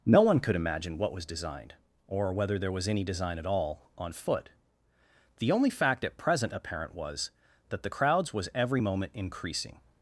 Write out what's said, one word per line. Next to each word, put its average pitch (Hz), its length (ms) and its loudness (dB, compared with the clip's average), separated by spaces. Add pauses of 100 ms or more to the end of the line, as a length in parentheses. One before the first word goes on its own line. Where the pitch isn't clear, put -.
No 151 160 10
one 214 180 6
could 110 160 2
imagine 82 420 -2
what 98 160 -2
was 90 120 -8
designed, 78 500 -10 (320)
or 98 260 -2
whether 101 240 0
there 95 140 0
was 92 160 -2
any 104 160 0
design 87 340 -4
at 80 80 -8
all 87 520 -2
on 85 160 -6
foot. - 360 -4 (880)
The 117 140 0
only 254 180 4
fact 139 340 0
at - 140 -4
present 147 360 0
apparent - 420 -8
was, 73 340 -8 (400)
that - 140 -6
the 101 60 -4
crowds 147 460 0
was 95 220 -4
every 123 260 0
moment 98 340 0
increasing. - 640 -8 (220)